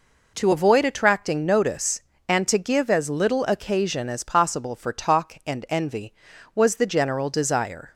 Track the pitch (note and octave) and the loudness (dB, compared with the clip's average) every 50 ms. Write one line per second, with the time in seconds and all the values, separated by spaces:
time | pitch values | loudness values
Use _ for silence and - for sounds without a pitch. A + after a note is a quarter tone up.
0 | _ _ _ _ _ _ _ - - F#3+ F#3 D3+ F3+ G3+ A3 C4+ C#4+ C#4 - - | _ _ _ _ _ _ _ 0 2 2 2 4 4 4 4 6 4 0 -2 2
1 | A3+ G#3 G3+ - - - D#3 D3+ D#3 E3+ G3+ A3 G3 B2+ F#2 D3+ - - - - | 2 2 2 2 -2 -4 -2 -2 2 2 2 2 2 0 -2 -4 -6 -6 -6 -6
2 | _ _ _ _ _ - F3+ F#3 F#3+ - - G3+ F3+ - C4 C#4+ C4+ A#3 G3+ D#3+ | _ _ _ _ _ -2 0 0 0 0 0 -2 0 0 0 0 2 2 0 0
3 | D3 D3 D3 D3+ F#3 A3 B3+ C4 - - G3+ - - - G3+ F#3+ G3+ F#3 - C#3 | 0 -2 -2 0 0 0 0 0 0 -2 -2 -4 -2 -2 -2 0 0 -2 -2 -4
4 | A#2+ B2 A#2+ A#2+ - - - F3 E3+ E3 - C#3+ A#2+ B2 A#2+ - - A#2+ A#2+ - | -4 -6 -6 -8 -8 0 2 2 2 2 -2 -6 -8 -8 -10 -6 -6 -8 -8 -4
5 | - - D#3 D#3+ E3 _ - - _ D#3 C#3 B2 - - D#3 D#3+ D#3+ D3 B2 G#2+ | 0 2 2 2 2 _ -20 -12 _ -8 -8 -8 -6 -4 -4 -4 -4 -4 -6 -8
6 | G#2 A2+ _ _ _ - - - - _ _ G#3+ A3 A3+ A3 - A#3+ F#3+ F3 D#3+ | -10 -10 _ _ _ -20 -20 -20 -20 _ _ 2 2 2 2 0 -2 0 2 0
7 | C#3 C3+ C3 C3+ C#3 C#3+ C#3+ D3+ D3 C3+ C#3+ B2 A#2 G2+ F2+ D#2+ - - _ | 0 0 -2 -4 -4 -2 -2 -2 -2 0 0 -2 -2 -4 -8 -14 -18 -20 _